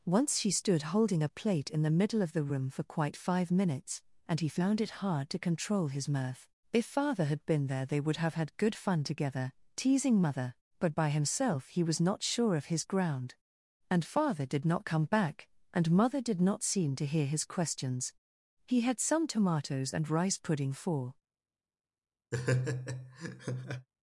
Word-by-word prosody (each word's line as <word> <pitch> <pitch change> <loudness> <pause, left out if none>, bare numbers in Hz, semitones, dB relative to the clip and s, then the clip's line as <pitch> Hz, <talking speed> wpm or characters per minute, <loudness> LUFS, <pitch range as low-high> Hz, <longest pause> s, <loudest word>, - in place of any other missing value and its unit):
Once 205 +11 +4
she 210 - +2
stood 180 -2 +3
holding 190 +2 +2
a 150 - +1
plate 180 -5 -1
in 155 0 0
the 155 +1 +3
middle 215 +2 +3
of 165 -4 -4
the 160 - 0
room 135 -2 -3
for 150 - -5
quite 150 -1 -3
five 180 -1 -1
minutes, 180 -7 0 0.3
and 165 -3 0
he 160 -2 0
found 195 +8 +1
it 220 - -4
hard 165 -8 -1
to 190 - -3
control 180 0 0
his 140 +1 -4
mirth. 130 -2 -3 0.2
If 230 0 +4
father 280 - 0
had 150 +1 -2
been 150 -4 +1
there 130 -1 -2
they 145 +2 -1
would 155 +1 0
have 165 -1 0
had 160 -2 -4
good 215 +1 +2
fun 185 -9 0
together, 135 -3 -3 0.2
teasing 265 -4 +4
mother, 130 -7 0 0.2
but 175 -5 0
by 160 -2 +2
himself 150 - +1
he 175 - 0
was 165 0 +1
not 190 +5 +1
sure 235 -7 +3
of 145 - -3
his 165 -3 -1
ground. 150 -10 -2 0.6
And 180 -2 +4
father 245 - 0
did 145 +2 -2
not 170 +2 +1
come 160 -1 +1
back, 170 0 0 0.2
and 170 -2 +2
mother 250 +10 +5
did 225 -7 -1
not 195 +3 +3
seem 165 -9 +2
to 150 +3 -3
hear 155 0 +1
his 155 +2 0
questions. 135 -6 -3 0.6
He 250 -1 +4
had 250 -1 +1
some 310 +1 +3
tomatoes 155 - 0
and 155 -1 -2
rice 175 +5 +2
pudding 145 -5 -1
for 135 -3 -4
165 Hz, 180 wpm, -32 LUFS, 145-200 Hz, 0.6 s, mother